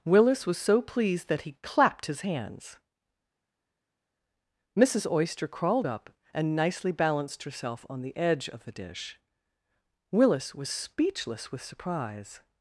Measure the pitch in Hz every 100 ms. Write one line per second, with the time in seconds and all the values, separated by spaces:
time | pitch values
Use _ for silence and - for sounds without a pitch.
0 | 160 196 240 262 - 175 - 220 240 247
1 | 214 180 - 156 - - - - 262 -
2 | - 143 202 151 101 - - - _ _
3 | _ _ _ _ _ _ _ _ _ _
4 | _ _ _ _ _ _ _ 190 269 220
5 | - 160 165 - 151 - 170 247 156 110
6 | - _ _ 156 156 156 165 - 190 165
7 | 160 147 143 - 151 - 123 117 - 135
8 | 131 - 170 151 - 120 - - 90 -
9 | - - _ _ _ _ _ _ _ _
10 | _ 196 262 139 - 151 139 - - -
11 | 339 - - 113 - 131 - - 180 170
12 | 113 104 101 - _ _